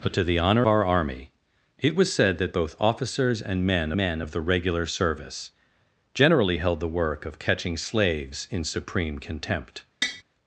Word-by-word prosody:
But -, -, -3 dB
to -, -, +2 dB
the 85 Hz, 0 st, +1 dB
honor 105 Hz, +7 st, +4 dB
our 105 Hz, -1 st, +5 dB
army, 75 Hz, -8 st, -1 dB, 0.5 s
it 140 Hz, +5 st, +2 dB
was 185 Hz, -1 st, +3 dB
said 95 Hz, -3 st, +3 dB
that 90 Hz, -1 st, -2 dB
both 80 Hz, -4 st, -2 dB
officers 120 Hz, +1 st, +1 dB
and 95 Hz, -3 st, -2 dB
men 85 Hz, -5 st, +1 dB
men 90 Hz, -5 st, 0 dB
of 80 Hz, -1 st, -8 dB
the 85 Hz, -, -4 dB
regular 90 Hz, 0 st, 0 dB
service, 75 Hz, -5 st, -3 dB, 0.6 s
generally 90 Hz, -2 st, +5 dB
held 85 Hz, -1 st, 0 dB
the 85 Hz, -, -3 dB
work 80 Hz, -2 st, -2 dB
of -, -, -11 dB
catching 85 Hz, -, -1 dB
slaves 80 Hz, -, -1 dB
in -, -, -4 dB
supreme 80 Hz, -6 st, -4 dB
contempt. 75 Hz, +1 st, -7 dB
85 Hz, 165 wpm, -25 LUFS, 80-100 Hz, 0.6 s, our